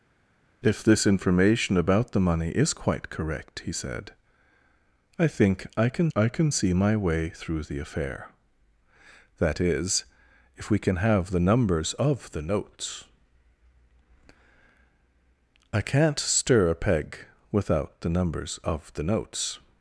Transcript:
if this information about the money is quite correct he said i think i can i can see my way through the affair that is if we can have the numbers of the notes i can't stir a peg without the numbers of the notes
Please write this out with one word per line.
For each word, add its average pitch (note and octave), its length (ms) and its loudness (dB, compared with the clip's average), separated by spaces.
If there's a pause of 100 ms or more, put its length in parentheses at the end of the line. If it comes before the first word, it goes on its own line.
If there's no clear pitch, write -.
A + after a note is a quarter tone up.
(640)
if G#2+ 220 0
this A2 240 4
information G2 680 2
about F#2 360 2
the G#2 80 0
money E2+ 300 0
is C#3 220 0
quite - 380 -4
correct - 520 -8
he D3 100 -8
said - 420 -10 (1040)
i E3+ 80 2
think G2 400 0 (100)
i A2+ 140 2
can E3 240 0
i G#2+ 140 2
can D3+ 240 0
see F#2 220 0
my G2+ 220 2
way E2 340 -2
through D#2+ 340 -6
the C#2+ 160 -8
affair - 500 -8 (1080)
that D#2 200 0
is F2 440 0 (520)
if - 140 -16
we G#2 80 4
can F#2 200 0
have G2 340 2
the F2+ 80 0
numbers F#2 540 2
of B2+ 360 -2
the D#2+ 120 -8
notes - 640 -8 (2750)
i G#2 80 0
can't D3 380 2
stir G2+ 500 4
a E2 60 2
peg - 500 -2 (260)
without F2+ 500 0
the F2 80 -2
numbers E2+ 540 -2
of E2+ 300 -6
the D#2 80 -8
notes - 560 -4 (240)